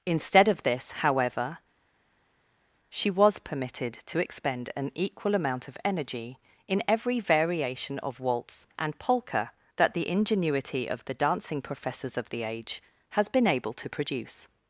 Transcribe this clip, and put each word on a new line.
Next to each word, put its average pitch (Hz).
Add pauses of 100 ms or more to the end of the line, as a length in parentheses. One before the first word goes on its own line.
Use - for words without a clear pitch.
Instead 185
of 202
this, 127
however, 131 (1300)
she -
was 202
permitted 127 (120)
to -
expend 123
an 135
equal 202
amount 135
of 131
energy 131 (300)
in 190
every 233
variation 156
of 127
waltz 123 (120)
and 156
polka 233 (320)
that -
the -
ingenuity 170
of -
the 131
dancing 151
professors -
of 117
the 117
age 113 (280)
has 208
been 247
able 127
to -
produce. - (220)